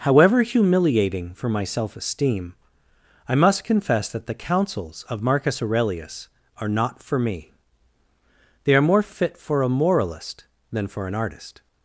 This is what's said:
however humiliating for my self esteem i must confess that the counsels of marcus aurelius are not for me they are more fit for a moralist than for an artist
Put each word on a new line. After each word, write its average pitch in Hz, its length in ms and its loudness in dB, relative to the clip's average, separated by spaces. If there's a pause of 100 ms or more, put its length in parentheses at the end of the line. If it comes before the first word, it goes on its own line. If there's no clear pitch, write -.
however 170 400 6
humiliating 127 920 2
for - 120 -6
my 107 160 0
self 107 320 -4
esteem 98 600 -4 (760)
i 127 60 0
must 175 280 2
confess 135 460 0
that - 160 -10
the - 80 -8
counsels 165 760 -6
of 107 120 -6
marcus 131 400 -2
aurelius 107 680 -2 (280)
are 107 140 -6
not 113 320 -2
for - 160 -4
me 107 340 -4 (1120)
they 139 100 4
are 139 60 6
more 175 220 4
fit - 340 -6
for 143 240 -2
a 131 80 0
moralist 127 760 -2 (280)
than 104 140 -4
for 98 200 -8
an 92 80 -6
artist - 460 -8 (240)